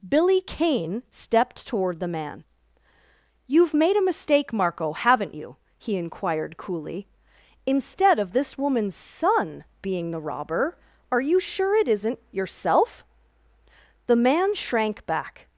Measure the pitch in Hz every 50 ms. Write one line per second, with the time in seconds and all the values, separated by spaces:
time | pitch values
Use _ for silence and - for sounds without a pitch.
0 | - 180 269 302 339 370 381 381 370 - - - 320 339 294 214 165 160 185 240
1 | _ _ - - - - - 226 240 - - - - - - 202 185 180 175 160
2 | 180 175 170 160 151 147 92 - 156 _ _ _ _ _ _ _ _ _ _ _
3 | _ _ _ _ _ _ _ _ _ - 262 330 349 302 311 294 311 359 392 415
4 | 381 381 - - - - 294 285 285 - - 214 185 170 - - 165 156 156 -
5 | - 233 254 214 202 - - 151 117 101 135 _ _ _ _ _ - 233 208 185
6 | 170 165 - - - 180 165 156 160 156 160 - - - 180 165 147 156 156 185
7 | 208 _ _ _ _ _ _ _ _ _ _ _ _ 269 269 277 - - - -
8 | 370 392 330 220 202 180 185 254 285 - - - 233 247 269 233 214 196 170 -
9 | - - - - - 208 453 - 202 160 147 143 - _ _ _ - 190 185 180
10 | 170 170 165 160 151 151 131 135 147 - 160 180 262 330 - _ _ _ _ _
11 | _ _ 254 247 269 285 349 370 - - - - 381 392 403 440 403 269 220 202
12 | 202 220 262 - _ _ - 190 190 180 - - - 175 165 - 453 - - -
13 | - _ _ _ _ _ _ _ _ _ _ _ _ _ _ _ _ _ _ _
14 | _ - 240 240 233 254 285 339 370 403 415 - - - 254 226 220 214 208 -
15 | - - 160 156 135 - _ - - _ _